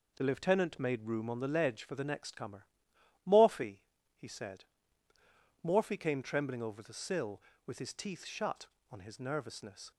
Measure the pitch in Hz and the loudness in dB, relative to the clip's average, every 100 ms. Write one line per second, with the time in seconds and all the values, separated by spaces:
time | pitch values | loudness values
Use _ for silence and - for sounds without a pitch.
0 | _ - 135 131 - 190 170 - 131 123 | _ -2 0 0 4 4 4 0 0 0
1 | 110 113 113 120 135 156 151 110 - 131 | -2 -2 -2 -2 0 2 2 0 -8 -6
2 | 139 143 - - 113 98 - _ _ _ | -4 -4 -8 -10 -10 -12 -20 _ _ _
3 | _ _ 185 208 226 - 117 98 _ _ | _ _ 8 10 10 6 -6 -8 _ _
4 | _ _ 117 - 107 92 - _ _ _ | _ _ -14 -10 -10 -10 -18 _ _ _
5 | _ _ _ _ _ _ 165 196 - 202 | _ _ _ _ _ _ 2 2 2 -2
6 | 165 139 - 147 143 127 113 101 107 113 | 0 -2 0 -2 -2 -4 -6 -6 -14 -12
7 | - 185 113 98 - _ - 123 131 - | -4 -2 -2 -8 -16 _ -12 -8 -8 -8
8 | 208 170 - - 214 - - _ _ 110 | -8 -8 -12 -4 -4 -4 -12 _ _ -14
9 | 98 107 131 151 117 - 107 98 - | -14 -8 -4 -2 -4 -10 -12 -14 -18